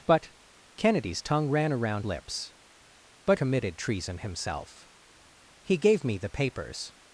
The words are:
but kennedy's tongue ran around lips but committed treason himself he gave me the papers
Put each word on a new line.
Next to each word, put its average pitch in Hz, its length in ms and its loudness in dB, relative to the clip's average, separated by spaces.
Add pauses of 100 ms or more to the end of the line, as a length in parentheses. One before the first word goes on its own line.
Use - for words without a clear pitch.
but - 260 4 (440)
kennedy's 147 460 2
tongue 151 280 0
ran 151 240 2
around 107 320 0
lips - 520 -6 (720)
but 196 140 4
committed 127 440 0
treason 92 420 -4
himself 85 720 -8 (760)
he 190 140 2
gave 208 260 4
me 113 160 -2
the 98 100 -6
papers - 680 -6 (200)